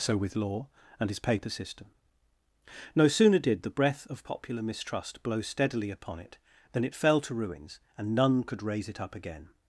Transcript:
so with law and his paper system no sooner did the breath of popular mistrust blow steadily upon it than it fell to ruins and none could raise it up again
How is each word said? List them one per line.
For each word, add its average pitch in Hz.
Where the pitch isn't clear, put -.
so 113
with 95
law 104
and 104
his 101
paper 110
system -
no 156
sooner 202
did 123
the 117
breath 139
of -
popular -
mistrust -
blow 110
steadily 120
upon 87
it -
than 120
it 127
fell 156
to 143
ruins 85
and 104
none 127
could 104
raise 107
it 104
up 92
again 80